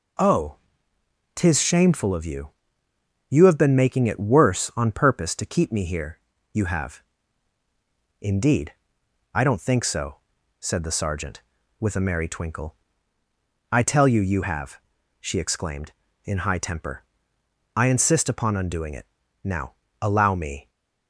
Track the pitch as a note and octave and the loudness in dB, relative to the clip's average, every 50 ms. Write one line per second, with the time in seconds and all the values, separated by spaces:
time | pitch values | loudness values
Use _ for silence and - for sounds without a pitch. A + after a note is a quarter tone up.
0 | _ _ _ - F#3+ G3+ E3+ G2 D2+ D2 - _ _ _ _ _ _ _ _ _ | _ _ _ 0 2 2 2 2 0 -6 -12 _ _ _ _ _ _ _ _ _
1 | _ _ _ _ _ _ _ - - E3+ D3+ - - - - F3 F3+ F3+ D#3+ - | _ _ _ _ _ _ _ 2 2 4 4 4 0 2 4 4 4 4 4 2
2 | - G2+ F#2 E2 D#2+ E2 C#2+ C#2 C#2+ - _ _ _ _ _ _ _ _ _ _ | 0 -2 -2 -2 -4 -6 -8 -8 -10 -12 _ _ _ _ _ _ _ _ _ _
3 | _ _ _ _ _ _ B2+ D3 F3+ F#3+ E3+ C#3 D#3+ C#3 C3+ C3 C3 B2+ - C3 | _ _ _ _ _ _ 4 6 8 6 8 6 4 4 4 4 2 2 2 2
4 | B2 A2 - - G#2 G#2 A#2+ D#3 D3+ G2+ F2 - - - _ A#2 A#2 A2+ - - | 0 0 0 -2 0 4 6 6 6 6 4 0 -6 -8 _ -2 -2 -2 0 2
5 | D#3 C#3 B2 - E2+ F2 - - G#2 - - F3 E3+ - A2+ G#2 F#2 E2 F2+ E2 | 2 2 2 2 -6 -8 -6 -8 -10 -4 0 -2 0 0 -2 -4 -4 -4 -4 -6
6 | D2+ D2+ D#2+ _ _ _ _ _ _ _ _ G#2 G2+ F2 F2+ D#2+ C#2 B1 - - | -6 -8 -12 _ _ _ _ _ _ _ _ -4 -2 -2 -4 -6 -6 -8 -14 -20
7 | _ _ _ _ _ _ _ _ _ _ _ _ _ _ _ _ _ _ _ _ | _ _ _ _ _ _ _ _ _ _ _ _ _ _ _ _ _ _ _ _
8 | _ _ _ _ - G#2 G2 G2 G2+ D3 C#3+ D#2+ D2 - _ _ _ _ _ _ | _ _ _ _ -4 -2 -2 2 2 2 2 0 -2 -8 _ _ _ _ _ _
9 | _ _ _ _ _ _ - - B2+ D3 A#2+ F2+ - - B2+ B2 - - - D#2 | _ _ _ _ _ _ -2 0 2 2 0 0 -2 -2 -2 0 -2 -2 -4 -4
10 | C#2+ C#2 - _ _ _ _ _ _ _ _ _ - - - F2+ D#2+ D#2+ - - | -6 -6 -12 _ _ _ _ _ _ _ _ _ -8 -6 -4 -4 -4 -4 -6 -4
11 | E2 D#2 D2+ D2 D#2 C2+ - - _ _ _ _ _ _ _ _ A2+ G#2 - F#2+ | -4 -4 -4 -6 -8 -12 -14 -18 _ _ _ _ _ _ _ _ -6 -4 -2 -2
12 | F#2+ F#2+ F2+ E2 D#2+ D#2+ - - E2+ E2 - - D2+ D#2 _ _ _ _ _ _ | -2 -2 -2 -2 -4 -6 -6 -8 -8 -8 -8 -10 -12 -12 _ _ _ _ _ _
13 | _ _ _ _ _ _ _ _ _ _ _ _ _ _ A2+ A#2+ A#2 - - D3 | _ _ _ _ _ _ _ _ _ _ _ _ _ _ 0 0 0 2 2 4
14 | C#3 C3+ A#2+ G#2+ G2 F#2+ G2 F#2+ F2+ F#2+ E2 D2 C#2 - - - _ _ _ _ | 4 4 4 2 2 2 0 -2 -2 -2 -6 -6 -8 -12 -16 -20 _ _ _ _
15 | _ _ _ _ - - - F#2+ D#2+ - - - - D#2+ D2 C#2+ D#2 - _ _ | _ _ _ _ -10 -6 -4 -4 -4 -4 -6 -6 -6 -8 -8 -8 -12 -14 _ _
16 | _ _ _ _ _ - G2+ F#2 E2+ G#2 F#2 F2 - - F2 D#2 - C#2+ C2 - | _ _ _ _ _ -6 -6 -2 -2 -2 -2 -2 -4 -6 -8 -8 -8 -10 -10 -10
17 | _ _ _ _ _ _ _ _ _ _ _ _ _ _ _ - A#2+ B2+ C3 A#2+ | _ _ _ _ _ _ _ _ _ _ _ _ _ _ _ 0 2 2 2 2
18 | - - E3 D3+ - - B2+ - A#2+ A2 G#2 G2 F#2 F2 E2 E2 D#2+ D2+ C#2+ A#1 | 2 2 2 0 0 -4 -4 -2 -2 -2 -2 -2 -2 -4 -4 -6 -6 -8 -10 -14
19 | - _ _ _ _ _ _ _ - G2 F#2 D#2+ C2 - _ _ _ _ _ _ | -16 _ _ _ _ _ _ _ -6 -6 -4 -4 -6 -10 _ _ _ _ _ _
20 | - G#2 G2+ G#2+ G#2 G2+ F#2+ F2+ D#2+ C#2+ C#2+ C#2 _ _ _ _ _ _ _ _ | -4 0 2 2 2 2 2 -2 -6 -8 -10 -12 _ _ _ _ _ _ _ _
21 | _ | _